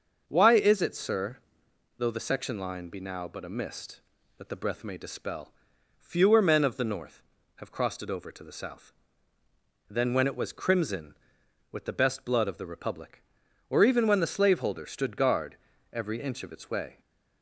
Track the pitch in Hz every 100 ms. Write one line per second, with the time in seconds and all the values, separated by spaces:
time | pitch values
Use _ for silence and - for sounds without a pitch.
0 | _ _ _ 147 214 233 202 208 - -
1 | - 101 101 127 _ _ _ _ _ _
2 | 120 110 - 135 - 107 92 92 87 95
3 | 95 92 87 90 87 110 98 - - -
4 | _ _ _ _ 101 95 104 92 107 92
5 | 87 - 101 82 73 _ _ _ _ _
6 | _ 175 196 220 185 156 143 110 117 98
7 | 76 - _ _ _ - 101 - 120 -
8 | 101 92 85 - 80 - 90 - - _
9 | _ _ _ _ _ _ _ _ _ 107
10 | 123 127 135 123 110 - - 185 135 92
11 | 76 - _ _ _ _ _ 107 - 101
12 | 131 - - 123 101 87 90 85 117 82
13 | 78 - _ _ _ _ _ 139 226 240
14 | 220 202 165 - 202 165 120 85 76 -
15 | 131 104 131 92 76 - _ _ _ 120
16 | 104 113 139 120 87 82 - 107 73 -
17 | _ _ _ _